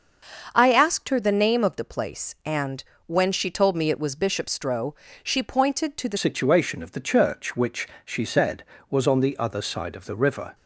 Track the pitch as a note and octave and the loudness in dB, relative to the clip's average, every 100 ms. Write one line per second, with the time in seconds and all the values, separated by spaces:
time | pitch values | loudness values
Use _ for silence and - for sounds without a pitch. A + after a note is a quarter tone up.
0 | _ _ - - - - B3+ A#3+ D#4 - | _ _ -20 -18 -2 4 6 6 4 0
1 | - B3+ G#3 G3+ G#3+ A#3+ G#3 B2+ - - | -2 0 2 2 2 2 0 -2 -6 -6
2 | G2+ - - - D3+ D3+ C#3 C3+ - _ | -6 -8 -14 -10 -4 -2 -4 -6 -14 _
3 | - E3+ F#3 F#3+ F#3 - G3 E3+ D#3 C#3 | -2 0 2 0 -4 2 2 4 0 0
4 | D3 C#3 F#3+ - - - C#3 A#2+ C3 - | -2 -2 -2 -2 -6 -6 -4 -2 -4 -8
5 | - - - C4 - B3+ C4+ C#4 D#4 - | -20 -14 -4 -4 0 2 2 0 -6 -4
6 | A#3+ G3 D#3 - C3 F3 C#3 - - C#3 | -6 -2 -2 0 4 4 2 -8 -10 -10
7 | - B3 G2 - - - A#2+ - - - | 0 2 2 0 -8 -2 -2 -2 -12 -14
8 | - - A2 D3 C#3 - - - _ C#3 | -10 -6 0 0 0 -4 -16 -20 _ 0
9 | C3 C3 C3+ C#3 A2+ G#2 - - F2 F#2 | 2 2 2 0 -4 -4 -6 -6 -8 -10
10 | F#2 G2+ C#3+ - - - | -10 -2 -2 -2 -12 -14